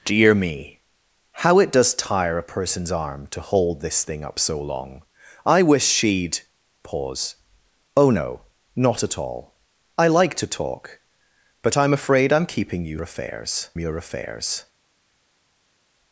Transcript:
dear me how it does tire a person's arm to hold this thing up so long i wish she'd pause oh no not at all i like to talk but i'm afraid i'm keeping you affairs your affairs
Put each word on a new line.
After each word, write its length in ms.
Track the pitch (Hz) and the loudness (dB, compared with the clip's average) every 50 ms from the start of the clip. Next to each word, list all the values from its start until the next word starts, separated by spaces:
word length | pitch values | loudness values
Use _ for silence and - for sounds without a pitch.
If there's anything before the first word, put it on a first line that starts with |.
| _ | _
dear 300 | - 104 107 110 110 107 | 0 4 6 6 6 6
me 480 | 101 92 85 76 69 71 - - _ _ _ _ _ _ _ _ _ _ _ | 6 2 -2 -4 -6 -12 -16 -20 _ _ _ _ _ _ _ _ _ _ _
how 280 | _ - - 170 180 196 | _ 0 2 6 6 6
it 120 | 190 - | 4 4
does 220 | - 131 120 - - | 4 4 4 4 0
tire 460 | - - - 101 95 90 85 82 85 | -2 -4 -2 -2 -2 0 0 -2 -4
a 40 | 85 | -6
person's 480 | - - 101 92 87 - 95 87 85 | -6 -8 -6 -4 -4 -4 -4 -4 -4
arm 360 | 92 82 76 71 69 71 71 | -4 -4 -4 -6 -8 -12 -12
to 140 | - - - | -12 -12 -12
hold 400 | 80 - - 98 90 85 85 71 | -6 0 2 2 2 2 -2 -4
this 220 | 78 80 - - - | -6 -4 -2 -4 -4
thing 220 | - 78 76 76 | -4 -6 -10 -10
up 140 | 67 - - | -10 -4 -2
so 200 | - - 80 73 | -2 -2 -2 -4
long 440 | 73 73 69 64 65 67 67 67 _ _ _ _ - - - - _ | -6 -6 -8 -8 -8 -12 -16 -20 _ _ _ _ -20 -20 -20 -4 _
i 160 | - 156 185 | 2 4 4
wish 240 | 185 156 147 127 - | 6 6 4 4 4
she'd 540 | - - - - 107 98 92 87 82 - - - _ _ _ _ _ _ _ | 2 2 2 2 2 2 0 -2 -4 -6 -8 -8 _ _ _ _ _ _ _
pause 540 | _ - - 76 67 65 65 - - - - _ _ _ _ _ _ _ _ _ _ _ _ | _ -8 -8 -6 -6 -6 -6 -6 -6 -6 -8 _ _ _ _ _ _ _ _ _ _ _ _
oh 140 | 143 143 135 | 4 6 6
no 320 | 117 90 69 62 64 - - _ _ _ _ _ _ | 4 2 -2 -4 -8 -12 -16 _ _ _ _ _ _
not 280 | - 127 127 110 - - | 0 0 2 2 0 -4
at 160 | 95 - - | -4 -4 -6
all 400 | 71 64 62 62 - _ _ _ _ _ _ _ _ _ _ - | -6 -8 -10 -12 -14 _ _ _ _ _ _ _ _ _ _ 2
i 80 | 165 | 2
like 260 | 170 160 170 185 160 - | 4 4 4 2 2 0
to 100 | - - | -6 -6
talk 540 | - - - 76 65 64 - - - - _ _ _ _ _ _ _ _ _ _ _ _ _ | -6 -6 -6 -6 -6 -6 -8 -12 -20 -20 _ _ _ _ _ _ _ _ _ _ _ _ _
but 160 | - 117 - | -2 0 2
i'm 160 | 143 143 143 143 | 2 2 2 2
afraid 400 | 139 - - 139 131 131 135 147 | 0 2 2 2 2 4 2 2
i'm 140 | 156 175 | 0 0
keeping 380 | - - - 98 - - 87 85 | -2 -4 -6 -6 -4 -6 -6 -6
you 120 | 78 78 80 | -6 -6 -8
affairs 680 | 82 - - - 64 - - 55 55 - - - - - _ 85 | -8 -8 -8 -10 -10 -10 -10 -10 -8 -6 -6 -6 -8 -8 _ -6
your 180 | 85 80 78 | -6 -4 -6
affairs 680 | 82 - - - 62 - - 55 57 - - - - - _ _ _ _ _ _ _ _ _ _ _ _ _ _ _ _ _ _ _ _ _ _ _ _ _ _ _ _ _ | -6 -8 -8 -10 -10 -8 -10 -10 -8 -8 -8 -8 -8 -10 _ _ _ _ _ _ _ _ _ _ _ _ _ _ _ _ _ _ _ _ _ _ _ _ _ _ _ _ _